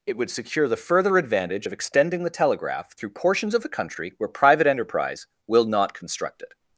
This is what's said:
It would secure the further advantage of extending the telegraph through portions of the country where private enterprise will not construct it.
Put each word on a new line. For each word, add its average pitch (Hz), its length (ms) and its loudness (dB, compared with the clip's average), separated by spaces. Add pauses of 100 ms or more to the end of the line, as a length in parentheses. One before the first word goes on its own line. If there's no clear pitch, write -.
It - 100 -6
would 123 140 -4
secure 147 360 -2
the 113 100 0
further 185 400 2
advantage 101 500 0
of 95 80 -6
extending 170 500 0
the 170 80 -2
telegraph 87 680 -2
through 104 140 -8
portions 202 420 0
of 226 100 0
the 202 60 -8
country 85 480 -6
where 104 120 -4
private 147 380 4
enterprise 85 600 -2 (200)
will 113 180 4
not 104 280 0
construct - 480 -10
it. - 140 -16 (220)